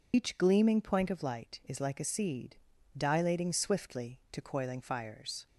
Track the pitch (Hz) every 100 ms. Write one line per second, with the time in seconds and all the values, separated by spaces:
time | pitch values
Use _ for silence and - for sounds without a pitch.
0 | _ 247 - - 180 196 220 220 - 196
1 | 190 185 139 117 - - - 135 139 139
2 | 151 - 196 127 - - _ _ _ 139
3 | 143 160 170 175 175 165 - 196 - 127
4 | 120 127 _ - - 143 127 127 - 127
5 | 110 - - - -